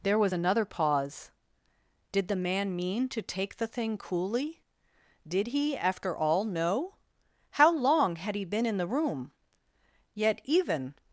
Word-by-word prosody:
There 205 +2 +3
was 200 -3 +3
another 185 +5 +2
pause. 145 -6 -1 0.8
Did 195 -1 +1
the 205 - 0
man 185 +2 -1
mean 185 +9 -1
to 240 -4 -4
take 195 0 -5
the 230 - -2
thing 225 -2 -3
coolly? 225 - -3 0.6
Did 195 +7 0
he 285 +1 0
after 185 -1 -1
all 160 +6 +2
know? 200 - -1 0.6
How 305 +3 +7
long 280 - +4
had 200 +5 -5
he 200 - -3
been 215 +6 -1
in 215 -3 0
the 175 -2 -1
room? 245 - -2 0.8
Yet 215 0 +1
even 160 - +1
200 Hz, 150 wpm, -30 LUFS, 180-240 Hz, 0.8 s, How